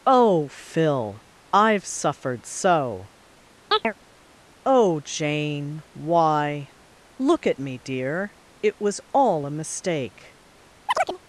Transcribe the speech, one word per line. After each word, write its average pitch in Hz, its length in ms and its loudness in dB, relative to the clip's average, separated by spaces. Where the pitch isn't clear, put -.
Oh, 226 420 4
Phil, 135 760 -2
I've 208 320 4
suffered 135 640 -4
so." 131 640 0
"Oh, 214 360 4
Jane, 151 840 -6
why? 147 760 0
Look 294 260 0
at 170 140 0
me, 135 180 -8
dear. 139 600 -6
It 214 180 -2
was 202 200 -4
all 185 340 2
a 143 60 -8
mistake. 151 880 -8